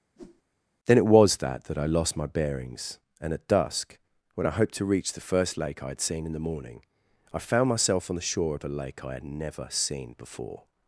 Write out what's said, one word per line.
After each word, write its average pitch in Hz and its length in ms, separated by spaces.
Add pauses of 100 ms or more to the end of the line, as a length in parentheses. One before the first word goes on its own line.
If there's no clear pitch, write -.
(840)
Then 120 120
it 101 80
was 110 300
that 65 280
that 76 140
I 73 80
lost 80 300
my 76 100
bearings, 69 720 (220)
and 80 120
at 78 140
dusk, - 540 (340)
when 98 140
I 76 40
hoped 101 220
to 101 100
reach 98 280
the 90 80
first 92 360
lake 73 280
I 67 60
had 71 100
seen 80 260
in 82 60
the 78 80
morning, 69 440 (480)
I 98 60
found 123 320
myself 104 400
on 87 60
the 85 60
shore 80 340
of - 80
a 73 40
lake 71 360
I 65 100
had 65 100
never 73 480
seen 64 480
before. 52 460 (240)